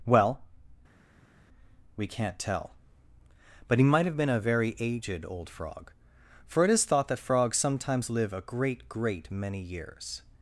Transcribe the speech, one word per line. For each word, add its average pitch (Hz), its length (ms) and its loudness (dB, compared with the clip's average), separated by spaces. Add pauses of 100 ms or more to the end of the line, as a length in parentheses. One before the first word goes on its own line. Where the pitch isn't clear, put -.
Well, 117 360 6 (1500)
we 104 120 -4
can't 101 320 -4
tell, 92 360 -4 (920)
but 120 120 4
he 131 60 8
might 156 220 6
have 156 100 -4
been 147 140 2
a 117 100 2
very 113 380 2
aged 113 440 -4
old 87 260 -10
frog, - 440 -12 (540)
for 160 160 2
it 190 80 4
is 226 140 4
thought 143 240 2
that 127 100 -2
frogs 123 380 0
sometimes 135 520 -2
live 113 220 0
a 95 100 -6
great, 123 460 -4
great 110 420 -4
many 98 320 -4
years. - 640 -12 (180)